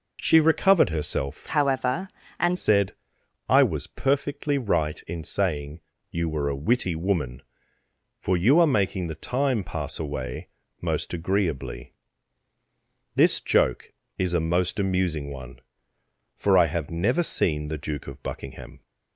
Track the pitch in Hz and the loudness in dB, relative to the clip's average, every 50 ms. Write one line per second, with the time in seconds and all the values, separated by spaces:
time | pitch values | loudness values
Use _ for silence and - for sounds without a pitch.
0 | _ _ _ - - - 165 160 151 160 160 - - 185 196 175 131 82 78 78 | _ _ _ -10 0 4 4 4 6 4 0 2 4 2 4 4 4 2 2 -4
1 | 73 - - 73 69 69 - - - - - 151 143 139 135 123 - 127 131 165 | -4 -2 -2 -2 -2 -4 -8 -12 -12 -4 -2 0 2 0 0 0 0 -2 -2 -2
2 | 196 190 _ _ _ - - _ 175 175 180 175 - - 104 101 101 98 - _ | -6 -10 _ _ _ -20 -8 _ -2 -2 -2 0 2 2 4 4 2 -2 -6 _
3 | _ _ _ _ _ _ _ _ _ - 120 139 139 101 80 73 - - _ - | _ _ _ _ _ _ _ _ _ 2 4 4 4 4 2 -4 -4 -8 _ -2
4 | - 135 139 139 - 147 143 _ - - 143 139 120 101 90 82 76 76 78 - | 2 2 2 2 0 -8 -8 _ -4 -2 -2 -2 2 2 2 2 2 0 -4 -8
5 | - - 87 82 76 - - - 98 90 78 73 71 71 76 82 _ _ _ _ | -8 -6 -6 -4 -4 -4 -2 0 0 0 0 -4 -6 -8 -10 -12 _ _ _ _
6 | _ _ - 85 85 80 78 76 71 71 69 69 73 101 123 120 - 95 82 80 | _ _ -2 -2 0 0 0 0 0 -2 -2 -2 0 0 0 0 0 -4 -4 -2
7 | 85 98 98 82 69 62 62 62 _ _ _ _ _ _ _ _ _ _ _ _ | 0 0 0 0 0 -6 -8 -14 _ _ _ _ _ _ _ _ _ _ _ _
8 | _ _ _ _ - - 92 87 87 113 143 170 170 151 127 104 98 92 - 98 | _ _ _ _ -2 0 0 2 4 4 4 4 4 4 2 2 0 0 -2 -4
9 | 90 82 80 _ - - - 131 143 139 127 110 87 - - 80 73 73 - - | -4 -4 -4 _ -6 -4 -2 -2 0 0 0 -2 -4 -4 -4 -4 -4 -4 -4 -6
10 | 80 73 73 67 64 62 64 76 95 _ _ _ _ _ _ _ - 85 78 76 | -6 -4 -4 -4 -4 -4 -6 -8 -10 _ _ _ _ _ _ _ -2 -2 -2 -2
11 | - _ - 85 85 90 95 104 101 85 73 65 64 62 60 60 58 - _ _ | -2 _ -6 -6 -2 0 2 2 2 0 0 -2 -6 -8 -8 -10 -12 -14 _ _
12 | _ _ _ _ _ _ _ _ _ _ _ _ _ _ _ _ _ _ _ _ | _ _ _ _ _ _ _ _ _ _ _ _ _ _ _ _ _ _ _ _
13 | _ _ _ 127 151 180 - - _ - - 104 82 67 60 _ - - _ _ | _ _ _ 2 4 4 2 -2 _ 2 2 2 2 2 -2 _ -16 -20 _ _
14 | _ _ _ - 92 87 87 82 82 82 85 90 92 - - - 95 95 92 92 | _ _ _ -4 -2 0 0 0 0 2 2 0 0 0 -2 -2 -2 0 2 2
15 | 92 90 80 76 73 71 69 65 65 62 64 64 _ _ _ _ _ _ _ _ | 0 0 -2 -4 -6 -6 -8 -8 -8 -12 -14 -18 _ _ _ _ _ _ _ _
16 | _ _ _ _ _ _ _ _ - 104 95 92 85 76 78 85 73 - 82 85 | _ _ _ _ _ _ _ _ 2 4 6 6 6 4 2 -2 -2 -2 -4 0
17 | 90 107 131 170 165 - - - 107 87 76 76 76 73 78 73 - - 76 71 | 0 2 2 0 -2 -2 0 0 0 2 2 0 -2 -4 -4 -4 -4 -4 -4 -4
18 | - 69 65 - _ 69 65 - - 67 65 65 64 57 65 - _ _ _ _ | -4 -8 -10 -6 _ -6 -6 -6 -10 -12 -10 -10 -12 -12 -14 -18 _ _ _ _
19 | _ _ _ | _ _ _